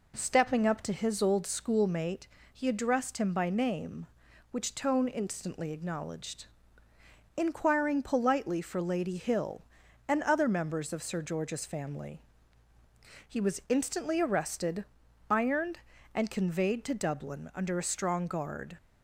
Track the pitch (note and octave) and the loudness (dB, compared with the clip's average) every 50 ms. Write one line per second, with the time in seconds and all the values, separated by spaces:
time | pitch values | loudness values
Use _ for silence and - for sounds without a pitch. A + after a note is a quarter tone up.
0 | _ _ - - - - - B3+ B3 - C4+ A#3 G#3+ A3 A3 - - - F#3+ - | _ _ -10 -8 -6 4 4 4 6 6 4 4 4 4 4 2 0 -4 -2 0
1 | A3+ A3+ G#3+ G3+ G#3 F#3+ G3 G3+ F3 - - - - - A3 A3 G#3 F#3+ F3 E3 | 0 0 2 4 4 4 4 2 0 -2 -6 -4 0 2 4 4 4 4 2 0
2 | D#3+ E3+ F#3+ - - - - - - - _ - B3+ C4 A3+ G#3 A#3 A3+ B3+ C4 | 0 -2 -4 -6 -10 -20 -20 -20 -20 -20 _ -2 0 0 0 0 2 2 2 2
3 | B3+ - - - G#3+ F#3+ F3+ F#3+ F3+ F3 F#3+ A3 B3+ B3+ G3 D#3 E3 E3 - D#3 | 0 -4 -2 0 0 2 2 2 2 2 2 2 2 0 0 -2 -6 -8 -8 -10
4 | E3 - - _ - - - - - _ - A#3+ - - - - - C#4 C4 C4 | -12 -14 -16 _ -20 -20 -20 -20 -18 _ -6 -6 -6 -6 -8 -2 0 2 2 2
5 | B3+ B3 - G#3 G#3 F#3+ - - - F#3 - - E3+ D3+ D#3 D3+ E3+ F3+ E3 D3 | 2 0 -2 -4 -4 -4 -6 -6 -6 -6 -6 -4 -6 -6 -6 -6 -4 -6 -4 -4
6 | - - - E3 - - - - - - - - - - - - - _ - - | -6 -6 -8 -8 -10 -12 -12 -14 -16 -20 -20 -20 -20 -20 -20 -20 -20 _ -20 -20
7 | - - - - _ _ _ - E4+ E4 D4 - - D#4 D4+ D4 D4 D4 D4 C#4 | -20 -20 -20 -20 _ _ _ -2 -2 -2 -2 2 2 4 4 4 4 2 2 0
8 | C4 - C#4+ B3+ A#3 B3 C4+ C#4+ - - F3 E3 F3 - - F#3 E3+ F3 F3+ F3+ | 0 2 0 4 4 4 2 2 0 -2 -2 -4 -4 -4 -4 -2 0 0 0 0
9 | F3+ F#3 F3+ F3 - B3 A#3 G3+ D3+ G#1 G1+ - - _ - - - - - - | -2 -2 -4 -4 -2 0 0 0 0 -2 -6 -10 -14 _ -20 -20 -20 -20 -20 -14
10 | _ - C#4+ D4+ - - D4+ D4+ D4+ B3+ G3 F3 D#3+ D#3 D#3 D#3 D3+ - - D#3 | _ 0 0 2 4 4 4 4 4 4 4 2 0 0 -2 -4 -4 -4 -6 -8
11 | - - - E3+ D#3 - E3+ D#3+ D#3+ D3 E3 D3+ - - - D3+ C#3 C#3 C#3+ D3 | -6 -4 -4 -4 -2 -2 -2 -4 -2 -4 -4 -8 -6 -6 -6 -6 -6 -6 -6 -8
12 | D3 C#3+ D3 - - - _ - - _ _ - _ _ _ - - _ _ _ | -8 -10 -12 -14 -18 -20 _ -20 -20 _ _ -20 _ _ _ -20 -20 _ _ _
13 | - - - - - _ - A#3 G3+ G3 F#3 - - - B3 C#4 C#4 - - F4+ | -20 -20 -20 -20 -20 _ -4 0 0 0 0 -2 -2 2 2 2 2 0 -4 -4
14 | A#3+ D4 D#4+ E4 F4 C4+ G3+ D#3+ D3+ - - - F3 E3 E3 G3+ G3+ - - - | -2 0 2 2 2 4 2 0 0 -2 -6 -2 -2 -2 -2 -4 -8 -10 -20 -20
15 | _ - - _ - - G#3 A3 A#3 B3+ C#4 D4+ E4 F4 E4+ - - - - - | _ -20 -20 _ -2 2 2 2 4 2 2 0 0 -2 -6 -10 -14 -20 -20 -20
16 | - - - - A3+ G#3+ - G#3 F#3+ F3+ D#3+ F#3 F#3 F#3+ A#3 A#3 - - C#4 G#3 | -20 -6 -2 -2 -2 0 0 0 0 2 2 2 2 2 2 -2 -2 -4 -4 0
17 | - D#3+ D3+ C#3 C#3+ C#3+ C#3 C#3+ D#3 D#3+ - F#3+ F#3 F3+ F3+ F3 F3 - - - | 0 -2 -2 -2 -6 -10 -10 -10 -10 -10 -6 -6 -4 -2 -2 -2 -2 -2 -4 -2
18 | G3 F3+ F3+ F3 F3 E3 - E3 D3 D3 D3+ D3+ C3+ D3+ E3+ - _ _ _ _ | 0 0 0 0 -2 -2 -2 -4 -4 -4 -6 -8 -8 -12 -14 -18 _ _ _ _